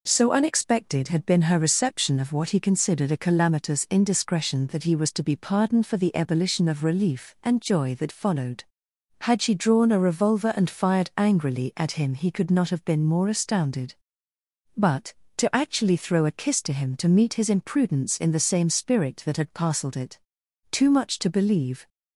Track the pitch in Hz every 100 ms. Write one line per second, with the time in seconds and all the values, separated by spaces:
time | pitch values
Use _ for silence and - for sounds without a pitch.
0 | - - 240 262 311 - - 226 - 143
1 | 135 170 - 175 160 175 156 - 254 -
2 | - 135 135 147 160 196 202 190 - 151
3 | 139 151 180 170 170 156 - 147 - 196
4 | 202 180 - 170 - 139 135 156 165 156
5 | 156 - 151 143 - 202 220 233 220 185
6 | 180 - 165 160 180 - 165 151 160 180
7 | 202 127 - _ 240 240 - 180 131 127
8 | 156 - 208 147 123 123 - _ _ _
9 | _ _ - 240 - 185 220 226 226 202
10 | 185 165 208 220 226 208 180 - 185 190
11 | 180 - 208 190 143 123 131 - 156 -
12 | 139 131 185 - 175 180 180 175 - 156
13 | 156 170 190 214 - 208 143 131 127 -
14 | _ _ _ _ _ _ _ - 196 135
15 | - - - - - 247 302 - 208 175
16 | - 170 151 - - 277 - 139 135 131
17 | 170 185 226 - 214 202 - 294 240 139
18 | - - 165 160 - 180 170 - - 240
19 | 139 - - 151 151 - 165 151 139 131
20 | 127 - _ _ _ _ _ - 277 277
21 | - - 185 196 208 196 127 127 - _
22 | _